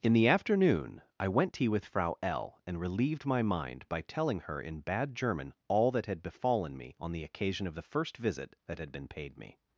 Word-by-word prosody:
In 115 -1 +6
the 115 0 +9
afternoon 190 - +5 0.2
I 95 - +1
went 180 - +3
tea 130 -8 0
with 105 -2 +1
Frau 95 -4 -1
L, - - -3
and 90 -2 -5
relieved 125 - 0
my 130 -3 +3
mind 75 - -2
by - - -1
telling 155 - -1
her - - -4
in 80 -1 -7
bad 130 - -2
German 110 - -1 0.2
all 110 +6 +5
that 120 -4 0
had 95 -6 -4
befallen 100 - 0
me 60 -1 -14
on 85 0 -6
the 80 -2 -5
occasion 95 +5 -2
of 85 - -6
the 85 - -8
first - - -3
visit - - -3
that 85 +1 -7
had 80 -4 -9
been 70 -1 -9
paid 70 -3 -11
me. - - -16
100 Hz, 220 wpm, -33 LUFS, 80-125 Hz, 0.2 s, the